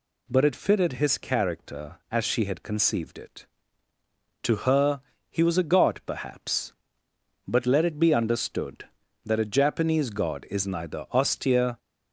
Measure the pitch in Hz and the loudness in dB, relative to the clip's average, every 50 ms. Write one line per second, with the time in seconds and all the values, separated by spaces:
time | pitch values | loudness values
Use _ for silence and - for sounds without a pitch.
0 | _ _ _ _ _ - 120 131 139 151 - - - - 208 196 180 160 127 110 | _ _ _ _ _ 0 2 4 4 4 0 0 2 2 2 4 2 0 0 0
1 | 147 143 - - - - 131 117 101 92 85 - _ - 71 71 76 73 85 _ | 0 0 0 -4 -2 -2 0 2 2 0 -2 -6 _ -12 -10 -10 -10 -10 -14 _
2 | _ _ 113 117 113 - - 123 104 95 87 - _ - 107 107 - - - 90 | _ _ -2 -2 -2 0 -2 -2 -2 -2 -4 -6 _ -6 -4 -2 -2 0 -2 -2
3 | 82 - - - 57 - _ - - _ _ _ _ _ _ _ _ _ _ _ | -6 -6 -10 -16 -16 -16 _ -20 -20 _ _ _ _ _ _ _ _ _ _ _
4 | _ _ _ _ _ _ _ _ - - 113 98 - 127 135 139 143 147 143 135 | _ _ _ _ _ _ _ _ -2 -2 -2 0 2 2 2 4 2 2 0 -4
5 | _ _ _ _ _ _ _ - 165 170 165 180 175 147 185 190 160 120 98 - | _ _ _ _ _ _ _ 0 0 2 2 0 0 2 4 4 4 4 2 -2
6 | _ - 78 - - 64 - - _ - - - - - _ _ _ _ _ _ | _ -8 -8 -6 -8 -12 -12 -12 _ -6 -6 -6 -6 -10 _ _ _ _ _ _
7 | _ _ _ _ _ _ _ _ _ - 107 127 123 123 131 147 165 175 151 147 | _ _ _ _ _ _ _ _ _ -2 -2 0 2 4 2 4 2 0 0 2
8 | 165 165 147 120 113 107 117 117 - - - 92 76 69 64 _ - _ _ _ | 2 4 4 2 2 2 0 -2 -2 -6 -4 -4 -6 -6 -10 _ -20 _ _ _
9 | _ _ _ _ _ 104 110 110 110 107 101 139 139 147 - - 165 165 160 160 | _ _ _ _ _ -2 0 0 0 0 2 2 2 2 0 0 0 0 0 0
10 | 143 117 104 - 92 80 73 69 - - 98 101 90 98 92 85 85 80 82 78 | 0 -2 -2 -2 -2 -2 -2 -6 -8 -6 -4 -4 -4 -2 -4 -6 -6 -6 -8 -10
11 | 73 _ - 127 135 - - - - 135 123 123 123 123 120 _ _ _ _ _ | -8 _ 0 0 0 0 -4 -4 0 2 2 2 2 0 -4 _ _ _ _ _
12 | _ _ | _ _